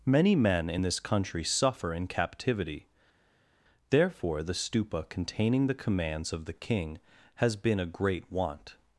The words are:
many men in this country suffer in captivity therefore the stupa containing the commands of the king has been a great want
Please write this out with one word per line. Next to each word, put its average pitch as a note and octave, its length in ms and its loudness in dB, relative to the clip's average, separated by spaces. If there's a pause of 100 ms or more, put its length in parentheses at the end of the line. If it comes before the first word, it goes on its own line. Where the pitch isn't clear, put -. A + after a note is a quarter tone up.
many E3 300 6
men F#2+ 320 4
in E2+ 140 -2
this F2+ 180 0
country F#2+ 460 -2
suffer B2 480 0
in F2 160 -4
captivity F2 800 -4 (1000)
therefore C3+ 520 2
the F2+ 140 -4
stupa G#2 480 -2
containing A2+ 640 0
the C3 80 -2
commands D#2+ 560 -2
of D#2+ 140 -6
the E2 80 -10
king E2+ 460 -4 (360)
has A#2 220 0
been G2+ 240 0
a F2 60 -2
great F2+ 440 -2
want F2 460 -4 (220)